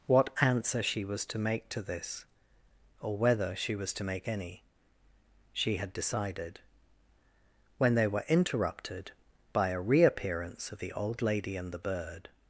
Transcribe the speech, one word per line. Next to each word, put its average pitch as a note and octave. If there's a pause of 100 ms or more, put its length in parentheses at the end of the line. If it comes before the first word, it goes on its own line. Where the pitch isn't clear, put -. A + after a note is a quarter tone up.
What C3 (120)
answer B2
she G#2
was G2+
to -
make A2
to -
this - (760)
or G#2+
whether G#2
she A2
was G2
to -
make F#2+
any G2 (880)
she -
had F#2+
decided F#2+ (1160)
when B2
they A2+
were G2+
interrupted G2+ (400)
by G2
a F2+
reappearance F#2+
of -
the F2+
old G#2+
lady G#2
and F2+
the F2
bird. E2+ (200)